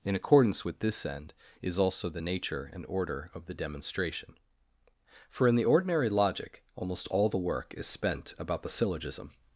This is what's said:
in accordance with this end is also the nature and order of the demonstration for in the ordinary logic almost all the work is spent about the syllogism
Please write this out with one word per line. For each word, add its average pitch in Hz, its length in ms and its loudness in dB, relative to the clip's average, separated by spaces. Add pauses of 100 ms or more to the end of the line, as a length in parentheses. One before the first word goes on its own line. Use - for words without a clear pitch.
in 101 120 0
accordance 120 500 6
with - 160 -6
this - 260 -2
end 71 280 -8 (280)
is 90 160 -2
also 95 320 2
the 82 120 -6
nature 82 540 -4
and 92 140 -8
order 85 480 -4
of 87 120 -10
the 87 80 -8
demonstration 78 800 -6 (960)
for 127 180 2
in 120 80 4
the 113 80 2
ordinary 156 460 2
logic 101 520 0 (120)
almost 92 340 -4
all 101 200 4
the 101 100 0
work 85 380 -2
is - 100 -6
spent - 520 -4
about 82 240 -4
the - 60 -6
syllogism 90 640 -2 (220)